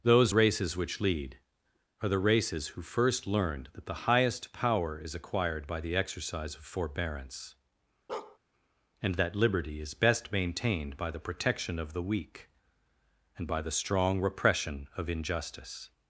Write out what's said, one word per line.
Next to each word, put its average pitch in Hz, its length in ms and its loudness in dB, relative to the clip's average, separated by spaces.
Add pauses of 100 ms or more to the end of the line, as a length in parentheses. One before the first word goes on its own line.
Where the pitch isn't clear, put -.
Those 120 300 8
races 98 460 4
which 87 240 -4
lead 80 400 0 (600)
are 107 80 0
the 95 120 2
races 104 480 2
who 90 140 -10
first 120 440 0
learned 87 460 0
that - 140 -14
the - 200 -6
highest 123 480 2
power 85 480 0
is 78 140 -10
acquired 82 520 -2
by 82 140 -4
the 85 160 -2
exercise 80 580 -4
of - 60 -16
forbearance, 76 960 -6 (1500)
and 95 140 0
that 87 180 0
liberty 90 460 2
is 78 160 -8
best - 360 2
maintained 87 680 -2
by 85 120 -4
the 78 160 -8
protection 87 540 -2
of 78 140 -6
the 87 80 -2
weak, 95 480 -6 (840)
and 82 120 -6
by 82 120 0
the 80 120 -4
strong 95 500 2
repression 87 760 2
of 85 140 -4
injustice. 80 800 -6 (200)